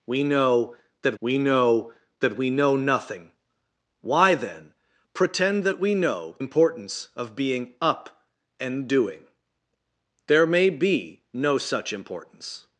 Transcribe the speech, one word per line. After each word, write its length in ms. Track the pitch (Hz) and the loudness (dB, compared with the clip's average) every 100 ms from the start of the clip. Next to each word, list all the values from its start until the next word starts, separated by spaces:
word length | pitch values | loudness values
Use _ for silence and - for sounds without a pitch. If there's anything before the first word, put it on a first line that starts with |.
We 180 | - 131 | -2 -2
know 520 | 143 143 131 120 117 - _ _ | 0 2 4 2 0 -8 _ _
that 180 | 139 110 | -4 -2
we 180 | 117 135 | -2 0
know 540 | 139 131 123 117 113 - _ _ | 2 4 4 2 0 -18 _ _
that 180 | 131 107 | -2 0
we 120 | 131 | -2
know 260 | 131 143 | 0 2
nothing. 560 | 139 139 127 - 98 82 _ _ _ _ _ _ _ | 2 0 -2 -4 -14 -16 _ _ _ _ _ _ _
Why, 340 | 107 147 190 | -2 4 4
then, 380 | 156 110 82 78 _ _ _ _ | 4 -2 -10 -20 _ _ _ _
pretend 500 | - 180 - 185 202 | -2 -2 0 0 0
that 140 | 190 180 | -2 -2
we 160 | 202 | -2
know 420 | 196 165 95 82 - | 0 0 -2 -8 -12
importance 720 | 131 156 165 120 101 - - | -4 2 2 2 -12 -12 -12
of 200 | - 120 | -10 -10
being 380 | 107 135 127 123 _ | -4 -4 -4 -6 _
"up 400 | 165 156 - _ _ _ _ _ | -2 -2 -8 _ _ _ _ _
and 280 | 127 135 131 | -8 -6 0
doing"? 340 | 135 101 - _ _ _ _ _ _ _ _ _ _ - | 2 2 -4 _ _ _ _ _ _ _ _ _ _ 2
There 200 | 151 165 | 4 4
may 220 | 175 190 | 4 2
be 520 | 147 185 165 80 90 _ | 2 0 0 -4 -18 _
no 240 | 120 147 135 | -4 0 0
such 340 | - 120 - | -2 -6 -6
importance. 720 | 101 - 90 - _ - - _ | -12 -10 -14 -14 _ -18 -18 _